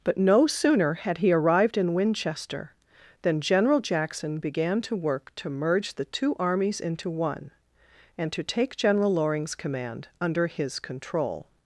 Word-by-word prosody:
But - - 0
no 195 +10 +7
sooner 295 - +3
had 175 -2 -4
he 190 0 +4
arrived 175 +7 +4
in 180 -4 +2
Winchester, 185 -5 -2 0.5
than 165 -3 +1
General 195 - +4
Jackson 155 - -3
began 160 +7 -1
to 225 - -4
work 145 -8 -3
to - - -8
merge 165 +8 -1
the 135 - -5
two 280 - -1
armies 190 +3 0
into 170 +1 -5
one 165 -3 -4 0.7
and 160 -2 -4
to 170 - -3
take 245 - -1
General 205 -3 +3
Loring's 155 -2 -1
command 125 -6 -7
under 170 0 0
his 150 -5 -5
control. 130 0 -5
170 Hz, 155 wpm, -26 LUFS, 155-200 Hz, 0.7 s, no